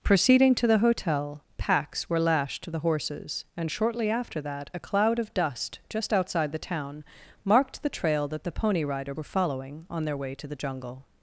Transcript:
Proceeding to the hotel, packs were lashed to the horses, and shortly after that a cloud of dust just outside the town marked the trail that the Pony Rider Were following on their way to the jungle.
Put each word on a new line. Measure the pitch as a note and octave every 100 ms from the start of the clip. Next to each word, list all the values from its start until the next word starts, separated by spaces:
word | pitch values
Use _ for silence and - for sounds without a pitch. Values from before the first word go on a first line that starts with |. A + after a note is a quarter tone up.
Proceeding | - G3 - B3+ C4
to | B3 A3+
the | A3
hotel, | A#3 A#3 - D3 D3 D3 _ -
packs | - E3 C#3 - -
were | E3
lashed | E3 D#3+ C#3 -
to | -
the | D#3+
horses, | E3 D#3 - D3 D#3 - -
and | - E3
shortly | - A3+ A3+ G#3+
after | A3+ A#3+ D#3
that | D3 C#3+ C#3+
a | E3+
cloud | - G3+ A3 A#3
of | A3
dust | - D#3 B2 - - _
just | G#3+ -
outside | G3+ F3+ F3 D3+
the | D#3
town | - E3 C#3+ D3+ - - - -
marked | G3 A3+ C#4 -
the | D4
trail | - E3 D3+ D3
that | D3+
the | F3+
Pony | - G#3+ F#3+
Rider | C#3+ C3+ C#3 C#3
Were |
following | D3 F#3+ F3 C3 C3+ D3+ E3+
on | E3+
their | D#3 C#3+
way | C3+
to | C3+ C#3
the |
jungle. | C#3+ C#3 C3 B2 C3 - _